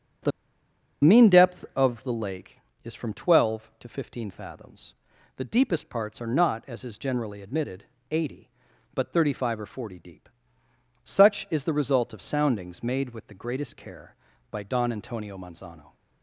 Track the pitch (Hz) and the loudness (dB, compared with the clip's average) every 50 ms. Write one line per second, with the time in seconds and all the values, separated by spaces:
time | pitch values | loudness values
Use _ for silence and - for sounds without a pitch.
0 | _ _ _ _ - 147 - _ _ _ _ _ _ _ _ _ _ _ _ _ | _ _ _ _ -4 -4 -4 _ _ _ _ _ _ _ _ _ _ _ _ _
1 | 143 156 208 240 240 202 170 180 180 180 - - - - _ 135 135 127 120 113 | 6 8 8 10 8 10 10 8 8 6 2 -16 -20 -8 _ 2 2 2 0 -2
2 | - 135 120 113 110 98 95 95 - - - _ _ _ _ _ _ 117 - - | -6 -6 -4 -4 -4 -6 -6 -8 -12 -18 -20 _ _ _ _ _ _ -14 -12 -8
3 | - 113 104 - - - 170 151 120 110 110 110 - _ _ _ - - - - | -8 -8 -8 -6 2 4 6 6 6 4 -2 -6 -10 _ _ _ -20 -12 -10 -10
4 | 127 - - 123 113 101 - - 101 87 78 76 - - - - - - _ _ | -10 -8 -10 -10 -10 -10 -10 -12 -12 -12 -12 -16 -18 -20 -18 -18 -18 -18 _ _
5 | _ _ _ _ _ _ _ - 131 120 - 233 262 - 185 - - _ - 117 | _ _ _ _ _ _ _ -10 -10 -2 0 0 0 0 -2 -6 -4 _ -6 -6
6 | 107 107 - - 120 113 117 156 175 143 113 110 - - 123 107 - 123 107 - | -6 -6 -8 -8 -4 -2 2 2 2 0 0 -6 -8 -12 -12 -10 -10 -12 -12 -6
7 | - 139 127 123 113 107 104 101 98 98 123 160 147 110 92 98 - _ _ _ | -4 -4 -2 -2 -4 -6 -10 -12 -12 -4 -4 -4 -4 -4 -8 -14 -16 _ _ _
8 | _ _ 156 165 165 127 95 - - _ _ _ _ _ _ _ _ _ _ 131 | _ _ -2 -2 -2 -4 -8 -14 -20 _ _ _ _ _ _ _ _ _ _ -4
9 | 127 _ - 170 160 147 135 - 131 120 117 107 107 - - 135 120 104 92 90 | -4 _ 2 2 2 2 0 0 -2 -2 -2 -4 -8 -12 -10 -10 -10 -10 -12 -14
10 | _ 90 80 - _ - _ _ _ _ _ _ _ _ _ _ _ _ _ _ | _ -20 -20 -20 _ -20 _ _ _ _ _ _ _ _ _ _ _ _ _ _
11 | _ - - - 196 214 - - - _ 165 147 - 165 147 147 139 135 139 127 | _ -4 6 6 6 6 6 0 -6 _ -4 -2 -2 -2 -2 -2 0 2 2 0
12 | 117 - - 101 - - - 147 151 147 120 101 90 90 90 - - 120 127 135 | 0 -2 -8 -12 -8 -4 -2 0 2 2 0 -2 -4 -12 -12 -6 -6 -4 -2 -4
13 | 135 127 117 113 _ - 101 95 - 120 123 131 143 - - - - 107 90 80 | -4 -6 -8 -14 _ -14 -18 -10 -8 -6 -6 -4 -6 -8 -10 -14 -16 -16 -16 -16
14 | 78 - _ _ _ _ _ _ _ _ - 104 101 101 127 123 120 120 117 107 | -18 -20 _ _ _ _ _ _ _ _ -10 -10 -6 -2 -2 0 0 0 -2 -6
15 | - - 120 113 107 101 98 92 92 90 85 - 98 87 85 76 71 - _ _ | -8 -8 -8 -8 -8 -8 -10 -12 -12 -14 -14 -14 -14 -14 -16 -18 -20 -20 _ _
16 | _ _ _ _ | _ _ _ _